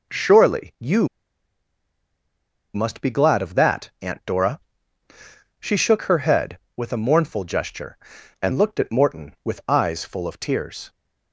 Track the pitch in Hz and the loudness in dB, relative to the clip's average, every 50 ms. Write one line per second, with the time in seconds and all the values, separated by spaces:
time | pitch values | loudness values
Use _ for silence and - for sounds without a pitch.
0 | _ _ - - - - 196 220 196 131 82 58 50 - _ _ 113 127 180 233 | _ _ -10 -6 4 6 8 8 8 6 2 -2 -8 -10 _ _ -4 -2 0 0
1 | 196 - _ _ _ _ _ _ _ _ _ _ _ _ _ _ _ _ _ _ | 0 0 _ _ _ _ _ _ _ _ _ _ _ _ _ _ _ _ _ _
2 | _ _ _ _ _ _ _ _ _ _ _ _ _ _ - 101 110 113 - - | _ _ _ _ _ _ _ _ _ _ _ _ _ _ -4 -4 -4 -4 -4 -4
3 | - 131 113 139 143 160 127 101 95 85 90 113 156 139 - - - - _ _ | -6 -4 0 2 2 4 4 2 -2 -2 0 2 2 2 2 -2 -8 -18 _ _
4 | 95 92 - - _ - 92 92 92 101 143 - _ _ _ _ _ _ _ _ | -8 -8 -8 -8 _ -4 0 0 0 0 0 -4 _ _ _ _ _ _ _ _
5 | _ _ - - - - - _ _ _ _ _ - - 208 190 - - 220 208 | _ _ -20 -20 -20 -20 -20 _ _ _ _ _ -4 -4 -2 -2 2 2 0 0
6 | - - 180 151 131 160 135 92 58 - - - _ _ _ - 120 110 127 113 | 2 0 0 0 2 2 2 2 0 -4 -12 -20 _ _ _ -8 -6 -6 -4 -4
7 | 107 123 151 165 160 - - 107 92 85 - 85 76 - - - 71 - - _ | 0 2 2 2 2 0 -4 -6 -6 -2 -2 -2 -2 -4 -10 -12 -14 -14 -14 _
8 | _ - - - - - _ _ - 95 131 139 202 208 _ - - - 113 120 | _ -20 -20 -20 -20 -20 _ _ -2 -2 2 2 0 0 _ -4 -4 -2 2 2
9 | 143 143 - - 76 71 - _ _ 113 104 - _ - 139 143 104 85 85 82 | 2 2 0 -6 -16 -16 -18 _ _ -8 -8 -6 _ 0 0 0 0 -2 -4 -6
10 | - - - 95 87 85 - _ - - 139 101 73 - - - - - _ _ | -10 -8 -8 -6 -6 -6 -8 _ -6 -4 -4 -4 -4 -8 -14 -18 -18 -20 _ _
11 | _ _ _ _ _ _ | _ _ _ _ _ _